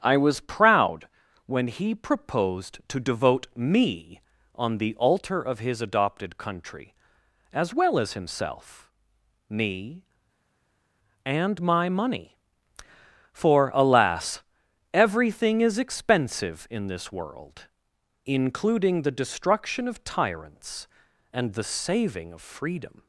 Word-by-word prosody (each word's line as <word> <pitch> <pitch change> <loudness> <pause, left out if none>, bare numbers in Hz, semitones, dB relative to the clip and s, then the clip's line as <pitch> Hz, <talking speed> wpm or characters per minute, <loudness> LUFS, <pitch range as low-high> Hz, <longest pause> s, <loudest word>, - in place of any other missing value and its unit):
I 135 - +5
was 145 -1 +3
proud 195 - +5 0.4
when 125 -1 -1
he 195 - -3
proposed 95 - -3
to 135 - -4
devote 130 0 +2
me 120 - 0 0.3
on 115 -3 -3
the 110 0 -2
altar 180 +7 +1
of 130 -7 -5
his 120 +1 -4
adopted 100 -4 -2
country, 95 -5 -12 0.6
as 165 +4 -2
well 360 +1 +3
as - - -3
himself 90 -6 -9 0.6
me, 110 - -5 1.2
and 175 +8 -1
my 175 0 +2
money. 210 +7 -3 1.0
For, 145 -4 +4
alas! 135 -2 +4 0.5
everything 225 +1 +4
is 230 +1 +3
expensive 155 - 0
in 110 -4 -7
this 90 -2 -8
world; - - -13 0.6
including 175 - +1
the 145 -3 -2
destruction 205 - -1
of 240 - -9
tyrants 80 -4 -5 0.5
and 120 -4 -4
the 110 - -4
saving 180 - -2
of 80 - -19
Freedom. 170 +5 -9
135 Hz, 110 wpm, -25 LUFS, -, 1.2 s, I